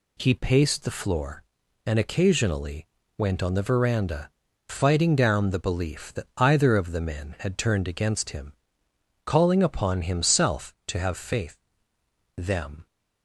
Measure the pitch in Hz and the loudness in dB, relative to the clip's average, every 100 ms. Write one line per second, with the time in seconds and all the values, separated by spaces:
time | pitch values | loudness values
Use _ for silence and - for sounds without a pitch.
0 | _ _ 131 123 - 131 147 - - - | _ _ 0 0 2 2 2 -2 -6 -6
1 | 101 82 71 76 _ _ _ _ - 110 | -4 -2 -4 -12 _ _ _ _ -2 0
2 | - - 190 170 107 71 73 73 - _ | 0 2 4 4 0 -2 -6 -10 -14 _
3 | _ - 101 92 90 95 98 123 123 117 | _ -4 -2 0 0 0 0 0 2 0
4 | 95 76 73 _ _ _ - - 139 151 | -2 -6 -10 _ _ _ -16 0 2 4
5 | 170 139 120 104 101 90 95 87 85 76 | 2 4 4 4 2 0 -2 -2 -4 -8
6 | - - - - 127 151 139 107 85 85 | -12 -12 -12 0 4 4 4 2 0 -4
7 | 82 71 73 - 104 92 113 101 92 85 | -4 -6 -10 -8 -8 -2 0 0 -2 -2
8 | 107 107 - 76 71 _ _ _ _ _ | -2 -2 -6 -8 -12 _ _ _ _ _
9 | _ _ - 151 175 185 170 - 95 92 | _ _ 0 4 4 4 2 2 0 0
10 | 85 90 82 - 151 69 - _ - 92 | 0 0 2 2 2 -2 -10 _ -8 -4
11 | 92 90 - 123 82 - _ _ _ _ | -4 -4 -4 -4 -4 -14 _ _ _ _
12 | _ _ _ - 90 90 71 73 - _ | _ _ _ -8 -4 -4 -4 -14 -20 _
13 | _ _ | _ _